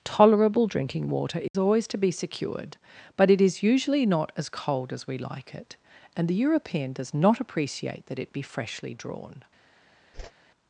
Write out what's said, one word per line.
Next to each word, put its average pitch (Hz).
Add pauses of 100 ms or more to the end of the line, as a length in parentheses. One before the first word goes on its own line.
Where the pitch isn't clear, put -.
Tolerable 214
drinking 147
water 139
is -
always 208
to -
be 196
secured, - (400)
but 190
it 196
is 190
usually 262
not 165
as 165
cold 131
as 127
we 131
like 127
it, - (420)
and 170
the 180
European 220
does -
not 190
appreciate -
that 131
it -
be 139
freshly 127
drawn. - (1200)